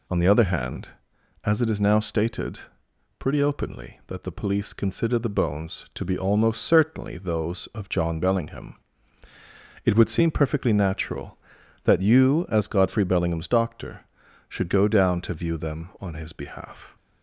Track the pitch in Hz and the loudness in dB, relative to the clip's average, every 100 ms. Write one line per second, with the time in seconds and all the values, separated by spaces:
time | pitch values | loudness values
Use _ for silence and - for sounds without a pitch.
0 | _ 87 87 107 98 80 64 73 - - | _ 2 4 6 4 0 -4 -8 -12 -20
1 | _ _ _ _ 107 107 113 107 101 107 | _ _ _ _ -2 0 0 2 4 2
2 | - - 113 - 60 - - _ _ _ | 2 0 0 -2 -8 -8 -18 _ _ _
3 | _ _ 135 143 143 143 - - 60 - | _ _ -2 0 0 -2 -6 -8 -14 -18
4 | - 92 - - 98 101 101 - 98 - | -10 -8 -8 -6 -2 -2 -4 -4 -6 -2
5 | 113 120 113 98 80 76 82 - - - | -2 0 -2 -2 -2 -4 -8 -12 -14 -8
6 | 87 92 95 104 113 107 - 165 147 - | -4 -2 0 2 2 0 2 2 2 -6
7 | 53 57 95 82 80 90 - 107 98 - | -10 -8 -4 -2 -2 -6 -8 -10 -4 -2
8 | 82 82 92 95 78 60 55 - _ _ | -2 0 0 0 -4 -12 -14 -18 _ _
9 | _ _ - - - - - - - 104 | _ _ -20 -20 -20 -20 -20 -4 2 4
10 | 110 - 127 - 143 - 120 104 98 95 | 4 4 0 2 0 0 0 2 2 -2
11 | - - 92 _ _ - _ _ - 90 | -6 -8 -10 _ _ -20 _ _ 2 4
12 | 98 127 131 151 185 107 - 98 95 - | 6 6 6 2 2 0 2 2 2 2
13 | 92 90 87 85 85 117 113 - 64 - | 2 2 2 -2 0 0 0 -6 -12 -12
14 | _ _ _ _ _ - 90 98 104 104 | _ _ _ _ _ -6 0 2 4 4
15 | 92 87 - 85 85 82 78 78 82 - | 4 0 -4 -6 -4 -4 -4 -6 -10 -12
16 | 90 78 78 - 69 - - - - _ | -10 -8 -10 -10 -12 -12 -14 -18 -20 _
17 | _ _ | _ _